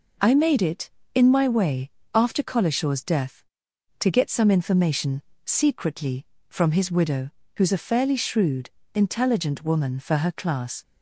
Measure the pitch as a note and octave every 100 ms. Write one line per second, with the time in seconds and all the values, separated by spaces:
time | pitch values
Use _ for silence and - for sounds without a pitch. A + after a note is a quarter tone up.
0 | _ _ G#3+ C#4 D#4+ C#4+ E3+ E3+ - _
1 | - B3+ B3+ C4+ C4+ A#3 F3 C3 C3 _
2 | - A3 A#3+ - - A#3+ F3+ C#3+ D3 C#3
3 | - D#3 C3 _ _ _ _ _ _ _
4 | G3 A#3+ - - G#3+ F#3+ - F#3 F3 C#3+
5 | C#3 C3+ - - - - D4+ - D#3+ -
6 | C#3+ C3 - - _ - D#3+ E3 F#3 F3+
7 | D3+ C3+ C3 _ - - F3+ F#3+ - A#3
8 | C4+ C4 - A3+ F3 C3 B2+ _ - G#3
9 | G3+ - B3+ A3 D#3+ C#3+ D#3 D#3+ C3+ C3
10 | - D3+ E3+ - F3 C3+ B2 - _ _